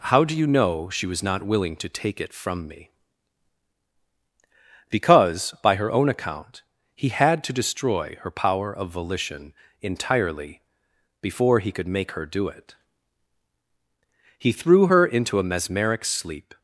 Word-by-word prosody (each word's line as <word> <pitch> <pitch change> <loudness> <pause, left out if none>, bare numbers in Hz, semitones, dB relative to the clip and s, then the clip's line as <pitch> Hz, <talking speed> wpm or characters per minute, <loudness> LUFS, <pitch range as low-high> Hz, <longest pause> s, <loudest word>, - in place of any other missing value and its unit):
"How - - +6
do 160 0 -3
you 160 -1 +1
know 90 - +2
she 95 +3 -3
was 90 0 -4
not 95 0 -2
willing 100 -5 -1
to - - -7
take - - -6
it - - -7
from 90 -3 -7
me?" 80 - -20 2.0
"Because, - - +5
by - - +5
her 105 +2 -3
own 135 +5 +3
account, 130 - -7 0.3
he 135 - -2
had 155 +6 +3
to 130 - -4
destroy 125 -4 -2
her - - -9
power 100 +2 -2
of 95 -3 -8
volition 85 -4 -7 0.3
entirely, 75 0 -3 0.6
before 125 -1 +2
he 105 -1 -4
could 90 -1 -7
make 95 +1 -4
her 80 - -8
do 95 +6 -4
it. - - -14 1.6
He 120 - +1
threw 185 - +6
her 180 -1 +7
into 120 -4 0
a - - +2
mesmeric 95 +5 -2
sleep." 80 -5 -4
100 Hz, 150 wpm, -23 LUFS, 90-125 Hz, 2.0 s, her